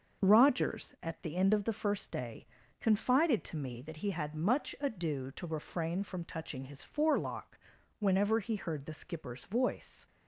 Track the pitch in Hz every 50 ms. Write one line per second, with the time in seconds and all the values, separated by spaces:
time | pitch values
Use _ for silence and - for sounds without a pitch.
0 | _ _ _ _ 190 185 208 226 262 294 247 - 156 - - - - - - _
1 | - 165 - _ - 151 151 180 190 196 214 208 202 233 208 - - 208 208 -
2 | - - - 151 127 117 110 - - _ - _ - _ _ _ - 226 214 208
3 | - - 247 277 330 330 269 170 - - - 151 139 127 123 117 139 - 156 156
4 | 208 202 170 180 151 151 151 151 165 - 247 285 - - - - 285 277 220 190
5 | 170 160 147 135 131 135 - - - 156 160 151 - - - 175 160 165 170 190
6 | 202 - - 180 170 - - 170 160 - - 131 139 131 143 - - - - -
7 | 302 320 294 202 143 127 123 107 - _ - _ _ - - _ _ _ _ _
8 | 208 196 185 190 202 202 220 226 - - 220 196 - 175 156 143 139 156 156 -
9 | - - - - - 127 120 - - - 202 240 262 196 104 90 - - - -
10 | - _ _ _ _